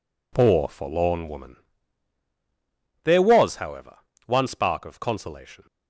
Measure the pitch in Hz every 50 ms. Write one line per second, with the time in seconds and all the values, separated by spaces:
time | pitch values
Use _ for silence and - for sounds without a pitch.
0 | _ _ _ _ _ _ - - 123 113 92 78 71 - - - 80 69 76 85
1 | 87 87 87 85 82 78 73 69 65 64 62 _ _ _ _ _ _ _ _ _
2 | _ _ _ _ _ _ _ _ _ _ _ _ _ _ _ _ _ _ _ _
3 | _ 156 170 180 180 214 233 214 135 92 - - - 78 71 67 65 - - _
4 | _ _ _ _ _ - 120 131 135 120 - _ 107 92 80 78 - 87 - _
5 | - 120 113 98 - 87 73 69 65 - - - _ _ _ _ _